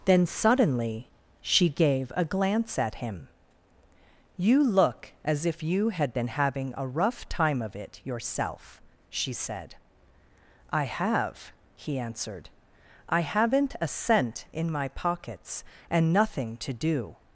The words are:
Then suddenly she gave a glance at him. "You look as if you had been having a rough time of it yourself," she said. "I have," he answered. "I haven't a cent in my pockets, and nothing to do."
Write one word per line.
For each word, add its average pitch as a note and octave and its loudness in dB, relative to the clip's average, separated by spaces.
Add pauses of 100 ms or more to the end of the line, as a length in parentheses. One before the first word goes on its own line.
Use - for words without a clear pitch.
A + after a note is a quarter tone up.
Then F3+ 6
suddenly C3 2 (320)
she - 2
gave C#3 2
a F3+ 0
glance G3 0
at A2+ -2
him. F#2+ -8 (1080)
"You A#3+ 6
look F#3 2 (100)
as D3+ 0
if E3+ 0
you F#3+ 0
had D#3+ 0
been A#2+ -2
having C3+ -2
a C3+ -6
rough E3 -2
time D3+ 0
of G#2+ -6
it - -12
yourself," - -6 (280)
she - -6
said. G2 -8 (960)
"I D3+ 0
have," D#3+ -2 (240)
he C#3+ -4
answered. A2+ -8 (600)
"I E3+ 2
haven't A#3 2
a D#3+ 0
cent D3 0
in E3 -2
my C#3+ -2
pockets, - -6 (260)
and E3 4
nothing C#3 0
to - -6
do." C3 -2 (180)